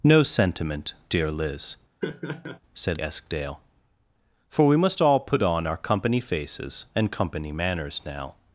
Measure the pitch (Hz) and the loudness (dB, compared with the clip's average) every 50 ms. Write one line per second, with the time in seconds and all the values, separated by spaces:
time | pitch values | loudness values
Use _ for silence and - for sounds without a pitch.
0 | - 147 156 156 143 - - - 101 90 85 - 82 78 73 73 73 - - _ | 8 8 8 8 6 4 4 4 2 2 2 -2 -4 -4 -4 -6 -8 -10 -14 _
1 | _ _ - 85 80 78 78 76 78 73 69 71 - - - _ _ _ _ _ | _ _ 0 0 0 0 -2 -2 -4 -4 -4 -6 -8 -10 -10 _ _ _ _ _
2 | - 165 156 - - 143 151 - - 147 - - _ _ _ - - 95 85 76 | -8 -8 -8 -10 -10 -10 -10 -10 -12 -14 -14 -14 _ _ _ -6 -4 -4 -4 -4
3 | 78 76 - - _ _ 82 76 71 71 71 - _ _ _ _ _ _ _ _ | -6 -6 -8 -10 _ _ -6 -6 -6 -8 -10 -12 _ _ _ _ _ _ _ _
4 | _ _ _ _ _ _ _ _ _ _ - - 151 143 147 156 180 190 - - | _ _ _ _ _ _ _ _ _ _ 2 4 4 6 6 4 4 2 2 4
5 | 170 147 143 135 - - - 120 107 87 85 82 82 80 78 - - - 107 101 | 4 4 4 4 2 0 0 2 2 2 2 0 0 -2 -4 -4 -2 -2 -2 0
6 | 92 117 120 123 - - 90 78 73 - - - - 69 - - - _ _ 110 | 2 0 0 0 0 -2 -4 -4 -2 -4 -6 -6 -6 -8 -8 -10 -12 _ _ -2
7 | 110 104 - - 101 82 - 78 76 73 73 78 87 92 90 85 73 73 - - | -2 -2 0 -2 -2 -2 -2 -6 -8 -6 -4 -2 -2 -2 -2 -4 -6 -6 -8 -10
8 | - 76 71 69 69 67 - _ _ _ | -10 -10 -10 -10 -10 -12 -14 _ _ _